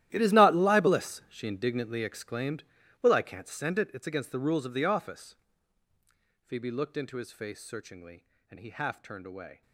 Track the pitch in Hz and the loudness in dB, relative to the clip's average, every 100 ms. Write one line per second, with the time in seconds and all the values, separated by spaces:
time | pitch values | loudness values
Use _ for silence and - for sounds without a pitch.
0 | _ 196 220 220 202 165 190 208 190 147 | _ 0 6 10 10 8 4 6 4 2
1 | - - _ - 113 98 123 120 113 117 | -2 -14 _ -10 -8 -2 -2 -2 -4 -4
2 | 107 - - 117 135 151 - _ _ _ | -6 -8 -10 -6 -4 -6 -12 _ _ _
3 | 240 147 - 92 - - 156 185 - 131 | 4 4 2 -12 -14 -6 -2 -2 -2 -6
4 | - 151 123 131 139 160 127 123 165 208 | -6 -6 -4 -4 0 -2 -2 -2 0 -2
5 | - - - _ _ _ _ _ _ _ | -4 -16 -18 _ _ _ _ _ _ _
6 | _ _ _ _ _ 123 120 120 147 151 | _ _ _ _ _ -8 -6 -4 -4 -6
7 | 131 127 113 - 104 101 - 110 - 92 | -8 -10 -10 -10 -10 -10 -12 -12 -12 -18
8 | 85 85 _ _ _ 87 110 - 139 - | -18 -20 _ _ _ -18 -16 -8 -8 -8
9 | - 101 92 95 82 71 _ | -16 -14 -14 -14 -16 -18 _